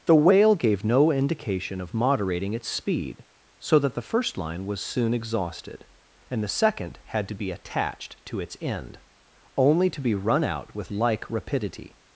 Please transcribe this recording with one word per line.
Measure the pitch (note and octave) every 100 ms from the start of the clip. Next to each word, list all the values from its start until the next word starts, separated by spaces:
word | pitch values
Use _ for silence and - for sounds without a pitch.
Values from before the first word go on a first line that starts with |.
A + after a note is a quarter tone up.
The | -
whale | D#3+ D#3 F#3+ G#3+
gave | G#3 A#2 G2
no | G#2 B2 D#3
indication | C3+ C#3 B2 - F#2+ - F#2+
of | F2+
moderating | A2+ B2 C3 F#2+ F2 G2
its | A2+ -
speed, | - - C#3+ C#2 - - _ _ _
so | - D3+
that | C3+
the | B2
first | - A3+ A#3 -
line | D#2+ E2+
was | G2 G2+
soon | - - A#2
exhausted, | A#2+ A2 A2 F2 - - - - _ _ _ _
and | A#2+
the | G#2
second | - G#3+ - E2+ -
had | - A2 G2+
to |
be | G#2 G2
attached | E2+ - D3 E2+ - - -
to | - G#2
its | F2 -
end, | D3+ G2+ B1 - _ _ _ _ _
only | - C3+ D#3+ F#3
to | -
be | B2+
run | G2+ G2+ C#3
out | B2 D2+ -
with | G#2 -
like | G2+ A#2 A2 -
rapidity. | A2+ - C3+ G#2 - - _ _